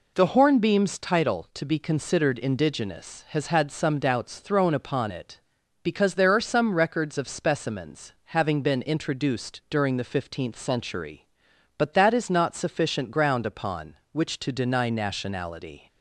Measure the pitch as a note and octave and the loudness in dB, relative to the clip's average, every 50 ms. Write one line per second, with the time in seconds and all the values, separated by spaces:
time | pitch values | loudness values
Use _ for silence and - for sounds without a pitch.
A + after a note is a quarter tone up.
0 | _ _ _ - F#3 - - A#3+ C#4 D4 C#4+ B3 G3+ A3 G#3 G3+ G3+ F3+ - - | _ _ _ 2 2 4 6 6 6 6 6 6 4 4 4 4 2 2 -2 -8
1 | - - F3+ E3+ D#3 B2+ G2+ E2 D#2+ _ _ - D3+ C3+ D#3 D3 - - D#3+ D3 | -4 0 2 2 2 2 0 -2 -6 _ _ -10 -4 -2 -2 -2 0 -2 -2 -2
2 | - - F#3 E3+ D3+ C#3 B2 A#2 A2 C#3 C3+ A#2 D3+ D#3 D3 - A2+ G2 E2 - | 0 0 2 4 4 2 0 0 -2 -2 0 2 2 0 0 -2 -6 -6 -8 -12
3 | - - - - - - - D#3 C#3 - E3+ D#3+ D3+ C#3+ - - - D#3 D3+ C#3+ | -16 -18 -20 -20 -18 -6 -6 -6 -2 2 2 2 2 0 -2 -2 0 0 0 2
4 | C#3 C3+ B2+ A#2+ G#2+ - - - _ - G3+ G3 F#3 F3 D3+ B2+ - - C#3+ C3 | 2 2 0 0 -2 -6 -14 -18 _ 0 2 2 4 2 2 -2 -2 -2 -2 -2
5 | A#2 G#2 F2+ E2 D#2 - - _ _ _ _ _ _ _ _ _ _ F3+ E3 - | -2 -2 -6 -10 -12 -16 -20 _ _ _ _ _ _ _ _ _ _ -6 0 2
6 | G3+ F#3+ - G3 F#3+ F#3 G3 A3+ G#3+ - - A#3+ A#3 A3+ F#3+ E3 E3 D#3+ - E3+ | 0 0 4 4 4 4 4 2 0 0 0 2 2 2 2 2 2 2 0 -4
7 | D#3 D3+ - D3 B2+ - - - - E3 D3 - - B2 A2 F#2+ E2+ D#2 - - | -4 -2 -4 -6 -6 -6 -10 -2 0 0 0 0 -2 -6 -6 -6 -10 -12 -16 -18
8 | - - _ _ _ - - E3 D#3 D3+ D3+ D3 B2+ D3 C#3 B2+ - - D#3 D3+ | -20 -20 _ _ _ -2 0 0 2 2 0 2 2 2 0 0 0 -2 -4 -2
9 | - - C#3 B2 D3 C#3+ A#2+ G#2 - - - - _ _ - D3 C#3+ C3+ C3 B2 | -2 -4 -4 -2 0 -2 -2 -2 -6 -12 -16 -18 _ _ 0 0 2 2 0 -2
10 | A#2+ - - C#3 - - - - C3 A#2 G#2+ - - - B2+ A#2+ - - - F#2 | -4 -2 -4 -4 -4 -4 -6 -6 -6 -6 -6 -8 -4 -2 -2 -2 -2 -6 -8 -6
11 | D#2+ D2+ D2+ - _ _ _ _ _ _ _ _ _ _ _ - D3+ - _ G3 | -8 -8 -12 -16 _ _ _ _ _ _ _ _ _ _ _ -4 -4 2 _ 4
12 | F#3+ G#3+ A3 B3 G#3 - F3+ F3 E3+ - - - - E3 - - E3 D3+ - - | 4 6 4 2 0 0 2 2 2 0 -2 -6 -6 -6 0 0 -2 0 0 -4
13 | C3 G#2+ A2+ D3+ D3+ C#3+ C3 A#2+ A2 G#2+ - - - G2+ F#2 E2 D2+ D2+ - _ | -6 -4 0 0 2 2 2 0 -2 -4 -6 -4 -6 -6 -6 -6 -10 -14 -18 _
14 | _ _ _ C#3+ D#3+ - - - - C#3+ B2+ A#2 B2+ B2 C3 B2+ B2 A#2+ A#2 A2 | _ _ _ -4 -4 -4 -4 -6 -6 -6 -4 -2 -2 0 0 0 0 0 -2 -2
15 | G#2 G2+ F#2 - - G2 G2 F2+ F2 E2+ E2+ E2 F2+ D#2+ D2 C#2+ _ _ _ _ | -2 -4 -4 -6 -8 -6 -6 -6 -8 -8 -10 -12 -14 -16 -16 -18 _ _ _ _